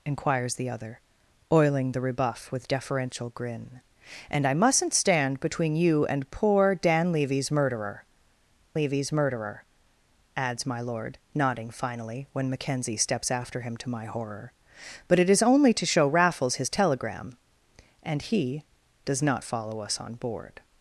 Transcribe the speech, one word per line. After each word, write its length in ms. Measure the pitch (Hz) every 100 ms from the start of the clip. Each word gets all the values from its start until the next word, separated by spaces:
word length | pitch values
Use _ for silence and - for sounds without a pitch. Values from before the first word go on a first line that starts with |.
inquires 500 | - 139 151 131 123
the 140 | - 127
other, 320 | 117 110 113 _ _ _ _ _
oiling 400 | 160 147 139 131
the 100 | 127
rebuff 500 | 131 123 127 - -
with 160 | 131 -
deferential 640 | 135 - 135 127 - 120
grin. 520 | - 120 113 117 123 _ _ - - -
"And 180 | 143 139
I 60 |
mustn't 400 | 147 240 - 359
stand 460 | - - 165 135 135
between 360 | 160 - 165
you 300 | 156 170 151 -
and 240 | 143 139
poor 440 | - 214 202 196
Dan 360 | 190 175 160 180
Levy's 400 | 160 139 139 135
murderer 540 | 147 135 117 104 98 - _ _ _ _ _ _
Levy's 400 | 156 147 139 139
murderer," 520 | 151 143 120 104 104 _ _ _ _ _ _ _ -
adds 280 | 131 120
my 160 | 139 120
lord, 380 | 120 117 120 - _
nodding 360 | 151 135 120 113
finally, 560 | - 127 117 113 120 139
when 160 | 135 135
Mackenzie 480 | 131 - 131 123 110
steps 340 | - 123 -
after 300 | 123 123 127
him 160 | 120 117
to 100 | 127
my 160 | 117
horror. 480 | 110 117 110 104 117 _ _ - - - _
But 100 | 180
it 100 | 180
is 140 | 196
only 300 | 233 277 285
to 140 | 214 170
show 200 | 175 143
Raffles 480 | 165 175 - 127
his 140 | - 131
telegram. 680 | - 190 131 113 90 - 123 _ _ _ - _ _
And 200 | - 147
he 400 | - 220 127 151 _ _ _ _
does 160 | - 135
not 240 | 147 123
follow 380 | - 117 110 110
us 180 | 104 -
on 160 | -
board. 460 | 117 123 95 - - _ _